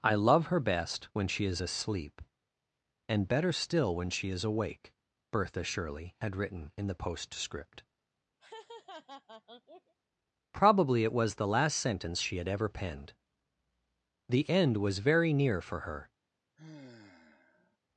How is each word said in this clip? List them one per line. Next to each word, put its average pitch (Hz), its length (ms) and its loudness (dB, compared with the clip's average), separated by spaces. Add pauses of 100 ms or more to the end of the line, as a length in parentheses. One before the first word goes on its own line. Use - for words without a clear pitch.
"I 110 120 4
love 127 320 6
her 180 120 2
best 90 540 -2
when 98 140 0
she - 180 -2
is 90 160 -2
asleep 90 640 -6 (840)
and 104 220 2
better 160 240 2
still 135 420 0
when 87 140 -2
she 95 220 -4
is 92 160 -4
awake," 107 480 -4 (360)
Bertha 95 320 -2
Shirley 82 600 -6
had 95 160 -4
written 92 400 -6
in 101 80 -4
the 95 80 -4
postscript. - 920 -10 (2750)
Probably 175 500 6
it 110 120 2
was 113 220 2
the 107 100 2
last 127 320 2
sentence 87 420 -2
she - 160 -4
had 87 100 -4
ever 101 220 -2
penned. 73 460 -8 (1120)
The 123 200 2
end 151 280 4
was 98 240 0
very 160 320 4
near 135 280 2
for - 200 -8
her. 76 280 -8 (1900)